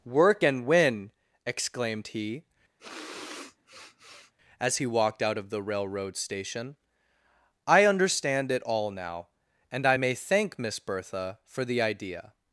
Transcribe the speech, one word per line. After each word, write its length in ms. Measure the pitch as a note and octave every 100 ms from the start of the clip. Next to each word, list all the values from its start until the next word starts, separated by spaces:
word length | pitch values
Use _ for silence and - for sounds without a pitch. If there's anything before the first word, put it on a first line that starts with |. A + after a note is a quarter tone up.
"Work 380 | B2 C3 F#3 G#3
and 240 | D#3 C3 A#2+
win!" 460 | E3+ D3+ A2 G2 _ _ _ A#2+
exclaimed 640 | - - B2+ A#2 G#2+ -
he, 380 | A2+ G#2+ C3 _ _ _ _ - - - - - - - _ _ - - _ - - _ _ _ _
as 160 | B2+ -
he 100 | B2+
walked 360 | A2+ A2 -
out 160 | A2 G#2+
of 100 | G2
the 140 | G#2+
railroad 560 | G2+ G2+ G2 G2 G2 F2+
station. 580 | - G2 F#2+ A#2 B2+ D3 _ _ _ _ _ _ _ _ -
"I 200 | F3 G#3
understand 640 | G3 F#3 - D3 C3+ C3
it 100 | B2+
all 260 | - A2 G#2
now, 400 | G2 F2 E2+ F2 _ _ _ _
and 160 | B2+ C3+
I 100 |
may 220 | C3 B2+
thank 420 | B2 - G3 G#3 -
Miss 220 | A#2 -
Bertha 580 | - F#2+ F2+ F#2+ F#2 G2
for 200 | _ -
the 140 | B2 A#2+
idea." 540 | A2 G#2 G2+ E2+ E2+ _ _